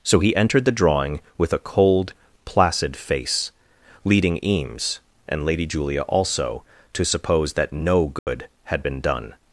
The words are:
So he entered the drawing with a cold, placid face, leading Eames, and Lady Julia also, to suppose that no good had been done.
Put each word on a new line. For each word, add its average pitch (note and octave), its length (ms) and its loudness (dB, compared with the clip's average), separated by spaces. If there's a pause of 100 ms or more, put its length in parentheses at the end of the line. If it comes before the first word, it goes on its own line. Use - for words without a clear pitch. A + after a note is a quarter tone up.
So - 160 4
he G2+ 160 2
entered A2+ 300 2
the C3 60 4
drawing D2+ 500 2 (160)
with E2 160 0
a D#2 60 -2
cold, F#2+ 540 2 (320)
placid E2 500 0
face, - 560 -4 (520)
leading F#2+ 400 2
Eames, D2 560 -4 (300)
and D2 160 -2
Lady E2 200 0
Julia C#2+ 360 -2
also, D2+ 640 -2 (300)
to F#2 120 -2
suppose D#2+ 480 0
that D2 200 -2
no E2 340 2
good B1+ 400 -8 (180)
had C#2+ 180 -4
been C#2 200 -6
done. A#1+ 340 -4 (180)